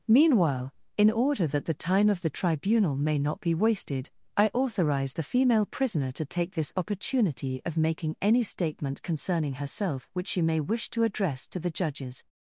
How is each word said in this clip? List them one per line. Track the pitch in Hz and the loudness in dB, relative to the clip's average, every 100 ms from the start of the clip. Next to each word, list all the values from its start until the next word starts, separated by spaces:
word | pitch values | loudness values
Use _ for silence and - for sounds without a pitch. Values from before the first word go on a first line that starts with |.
| - | 6
Meanwhile, | 233 320 233 165 127 131 - - - | 6 6 4 2 0 -6 -12 -10 2
in | 214 | 4
order | 214 269 285 156 | 4 0 0 0
that | 143 | 0
the | - | -2
time | 156 170 190 208 | -4 0 2 2
of | 190 | 2
the | 156 | -2
tribunal | - 180 156 190 233 185 | -2 -2 -2 0 2 2
may | 139 151 147 | 0 0 0
not | 147 - | 0 -2
be | 170 | -2
wasted, | 165 220 208 - 131 127 - - - | 0 0 0 -2 -6 -6 -16 -6 0
I | 214 | 0
authorize | 240 269 208 151 139 139 | 2 -2 0 0 0 -2
the | - | -4
female | - 247 254 220 202 | -2 0 2 2 0
prisoner | - 269 151 131 | -2 0 0 -2
to | - 151 | -4 -4
take | 175 175 | -2 -2
this | - 151 - | -2 -2 -2
opportunity | 175 202 - 262 196 - 131 131 - | -4 -6 -2 0 0 0 -4 -4 -2
of | 156 | 0
making | 160 156 156 - | 0 0 -4 -2
any | 202 240 | 0 2
statement | 226 - 165 - 139 143 | 0 -2 -4 -2 -6 -4
concerning | - 160 - 170 151 | -4 -2 0 0 -2
herself | 135 143 - 196 135 - | -4 -4 -2 -2 -2 -6
which | 180 180 | -6 -2
she | 185 | 0
may | 165 160 | 2 0
wish | 147 226 - | -2 -4 -4
to | 233 | -2
address | 226 - 185 131 - | -2 0 -2 -2 -6
to | 175 | -4
the | 170 | -4
judges." | - 165 143 127 123 _ _ | -2 -4 -2 -8 -10 _ _